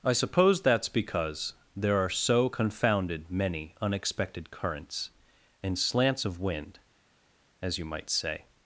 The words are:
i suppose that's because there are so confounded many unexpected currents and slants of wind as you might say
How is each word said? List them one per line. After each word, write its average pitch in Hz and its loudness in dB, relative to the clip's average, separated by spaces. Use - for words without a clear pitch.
i 127 4
suppose 185 4
that's 120 4
because 80 -2
there 101 4
are 92 2
so 123 2
confounded 98 0
many 87 -2
unexpected 98 -4
currents - -6
and 92 -2
slants 127 0
of 90 -4
wind 85 -4
as 90 -4
you 85 -6
might 78 -8
say - -2